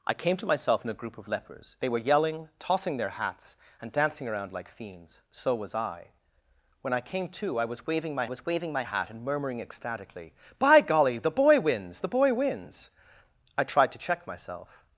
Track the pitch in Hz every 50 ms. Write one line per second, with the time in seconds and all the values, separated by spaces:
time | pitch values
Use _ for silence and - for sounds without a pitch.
0 | _ - 113 - - 170 185 185 - 185 160 139 - - 113 104 - 117 104 -
1 | 117 113 - - 101 107 107 101 - - - - - - - _ 135 127 117 117
2 | 113 131 147 147 156 160 156 160 160 - _ _ - - 180 185 - 185 147 123
3 | 110 98 - - 110 98 92 - - - - _ _ - _ _ 117 113 - 143
4 | 151 156 151 - 139 117 107 101 98 95 92 92 90 - - - 117 101 95 87
5 | 85 82 - - _ _ - - - 135 123 113 104 92 - 113 113 101 87 87
6 | - - _ _ _ _ _ _ _ _ _ _ _ _ _ _ - 113 120 123
7 | 120 - - 190 185 175 180 - 214 190 135 113 117 113 120 - - - 160 160
8 | 156 160 147 135 120 113 127 - - 170 170 170 175 165 147 135 120 107 104 98
9 | 90 - 113 113 117 135 143 147 143 135 123 117 101 - - - - 120 117 104
10 | 98 - - 90 85 80 _ _ - - - _ 262 277 311 302 294 - 160 160
11 | 147 131 120 113 - 160 - 262 269 302 302 269 165 156 127 104 95 87 87 -
12 | - 180 240 254 277 277 240 226 277 277 135 101 87 - - - - - _ _
13 | _ - - - _ _ _ _ _ _ _ - 135 - - 151 135 127 - 120
14 | - - 175 - - - 90 90 - - 87 87 87 - - - _ _ _